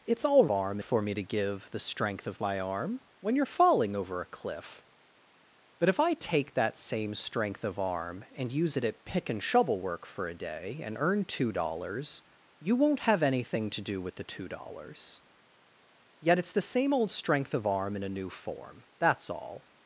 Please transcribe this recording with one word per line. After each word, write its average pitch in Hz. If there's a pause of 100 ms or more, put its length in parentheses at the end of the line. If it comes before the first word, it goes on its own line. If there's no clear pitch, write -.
"It's 226
all 277
arm 98
for 107
me 104
to 101
give 101
the 107
strength -
of 104
my 98
arm 101 (180)
when 220
you're 285
falling 160
over 90
a 85
cliff. - (960)
But 170
if 180
I 330
take -
that 113
same 107
strength 104
of 95
arm 90 (100)
and 123
use 156
it 123
at -
pick -
and 110
shovel 147
work 87
for 92
a 85
day 87
and 110
earn 185
two 117
dollars, 87 (360)
you 170
won't 285
have 208
anything 123
to 110
do 98
with 90
the 98
two -
dollars. - (1000)
Yet 170
it's 175
the 196
same 277
old 233
strength 143
of 113
arm 98
in 98
a 98
new 95
form, 73 (140)
that's -
all. - (200)